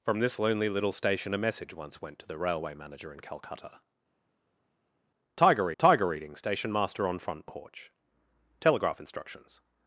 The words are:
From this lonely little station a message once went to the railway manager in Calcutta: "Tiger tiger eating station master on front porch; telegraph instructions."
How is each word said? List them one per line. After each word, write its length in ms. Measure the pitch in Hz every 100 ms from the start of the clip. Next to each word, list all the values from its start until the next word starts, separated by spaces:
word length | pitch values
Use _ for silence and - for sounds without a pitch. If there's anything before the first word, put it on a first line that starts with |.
From 160 | - 107
this 200 | 123 -
lonely 280 | 110 107 107
little 240 | 98 101
station 400 | - 104 98 101
a 60 | 101
message 380 | 113 - 85
once 260 | 82 73 -
went 160 | 78 73
to 80 | -
the 100 | 80
railway 360 | 87 82 78
manager 400 | 73 73 71 80
in 60 | 71
Calcutta: 640 | - 76 - 62 78 - _ _ _ _ _ _ _ _ _ _ _ _ _ _ _ -
"Tiger 340 | 180 123 90 80
tiger 340 | 170 147 95
eating 220 | 76 76
station 360 | 73 - 101 117
master 360 | 104 98 - 95
on 100 | 90
front 300 | - 78 -
porch; 440 | - 73 - - _ _ _ _ _ _ _
telegraph 420 | 165 127 90 73
instructions." 640 | 76 - - 71 - - _ _